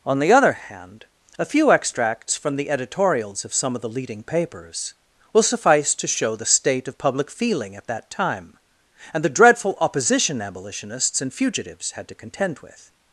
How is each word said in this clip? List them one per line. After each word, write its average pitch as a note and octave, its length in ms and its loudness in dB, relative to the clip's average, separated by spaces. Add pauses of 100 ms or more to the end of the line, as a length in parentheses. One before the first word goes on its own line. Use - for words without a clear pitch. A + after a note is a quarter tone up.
On C3+ 140 0
the D#3+ 140 6
other B3 200 6
hand, F#2+ 520 -16 (340)
a F3 60 -2
few C#4+ 260 2
extracts - 640 0
from C#3+ 200 -4
the C#3+ 140 -4
editorials B2+ 760 -2
of - 80 -10
some B2+ 220 -2
of B2 60 -6
the A#2 80 -6
leading A#2 340 -8
papers, D3 720 -6 (380)
will G#3+ 100 6
suffice D3+ 520 4
to - 120 -6
show A2+ 300 -2
the A2 80 -12
state C3 440 2
of B2 100 -14
public C#3 320 -2
feeling C#3 440 -4
at G2+ 120 -16
that A2+ 220 -6
time, A#2+ 480 -6 (560)
and D#3+ 120 -2
the E3+ 40 2
dreadful G3+ 520 6
opposition D3+ 600 0
abolitionists G2+ 800 -6
and C3 120 -6
fugitives F#3+ 600 -6
had G2 160 -12
to - 60 -14
contend D#3 440 -6
with. - 320 -20 (220)